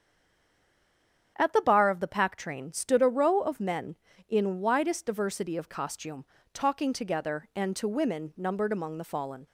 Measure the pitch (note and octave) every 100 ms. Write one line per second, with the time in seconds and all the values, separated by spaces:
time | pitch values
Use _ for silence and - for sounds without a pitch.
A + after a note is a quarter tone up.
0 | _ _ _ _ _ _ _ _ _ _
1 | _ _ _ - E4 A4 D4+ G#3 G3+ F3+
2 | F#3 G3+ F#3+ - - C3+ C#3 - - B3
3 | B3+ B3 D4 G4 D#4+ C#4 F#3+ E3 B2+ E3
4 | _ _ _ A3 G3 F#3 G#3 B3+ D#4 E4+
5 | - G#3 G3 - F3 E3 D#3+ - C#3 -
6 | D#3 C#3+ - _ _ - C#4 C#4 C#4 B3+
7 | G#3 D#3+ D3+ D3+ - G3 F#3+ F#3+ G#3+ A#3
8 | D4+ D#3 D#3 - F#3 G3 G#3+ G#3 D#3 D#3+
9 | E3+ D#3 C#3 C3 C#3